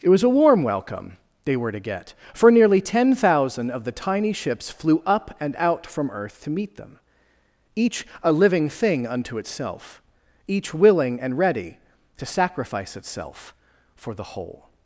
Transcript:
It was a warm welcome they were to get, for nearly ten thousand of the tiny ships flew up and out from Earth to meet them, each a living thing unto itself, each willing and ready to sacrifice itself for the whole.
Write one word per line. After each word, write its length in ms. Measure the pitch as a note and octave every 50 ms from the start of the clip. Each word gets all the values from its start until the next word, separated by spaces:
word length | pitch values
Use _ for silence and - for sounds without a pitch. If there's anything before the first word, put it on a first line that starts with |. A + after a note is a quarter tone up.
| -
It 60 | E3+
was 140 | F#3 G3 A3
a 60 | B3
warm 340 | B3+ C#4 D#4 D4+ C4 G3 C#3
welcome 540 | A2 G2+ F#2+ - - G#2+ F#2 F#2+ F#2 F#2 _ _ _ _ _ _
they 100 | D3+ C3+
were 160 | B2 A#2+ A2+
to 80 | G2+ G#2
get, 340 | F#2+ A2 G2 F2+ E2+ - - _ - - -
for 160 | - A3+ A#3
nearly 320 | A#3 A#3 A3 G#3 G3+ F#3+
ten 320 | F#3+ - - A#3 B3 C4+ C4
thousand 560 | - - F#3 D#3+ D3 C3+ C3 - B2+ A#2 B2
of 140 | A#2+ C3 A2
the 80 | B2
tiny 420 | A#2+ - - F#3+ F#3+ G3+ G#3+ G#3+ G3
ships 380 | - - D3 A#2+ - - -
flew 320 | - - - D#3+ D#3 E3 -
up 300 | F#3+ G3+ G#3+ - - - _
and 160 | D3+ D3 -
out 280 | - E3+ E3+ E3+ - -
from 240 | - - D#3+ D3 C3
Earth 300 | G#2 G#2 G#2 G#2 - - -
to 60 | D3
meet 280 | D3+ F#3 G#3 G3 _
them, 200 | - - - - _ _ _ _ _ _ _ _ _ _ _ _ _ _ _ _
each 320 | G#3+ A#3 A#3 - - - - - - -
a 80 | E3
living 360 | D#3 D#3 G3 G3+ F3+ E3+ D3+
thing 380 | D3 - - A#3 G#3+ F3 C3 A#2+
unto 320 | A2+ B2 B2 A#2+ - B2
itself, 640 | A2 G2+ - - - C3+ G#2 F2 - - - - - _ _ _ _ _ _ _ _ _
each 260 | - G3 G3 - - -
willing 460 | D#3 G3 G#3+ G3 E3 C#3 B2 A#2+ A#2+
and 180 | B2+ C3 B2+
ready 420 | C#3 F#3 F#3 C#3+ A2+ F2+ E2 - _ _ _ _ _ _ _ _
to 80 | - C#3
sacrifice 720 | - - F#3+ F3+ F3+ - - A#2+ - - G2+ F#2+ - -
itself 560 | G2 - - - G2+ D#2+ C#2 - - - - _ _ _ _ _ _ _ _ _
for 200 | _ - B2 G#2+
the 180 | F#2+ G2 - -
whole. 380 | G2+ F2 - - - _ _ _ _ _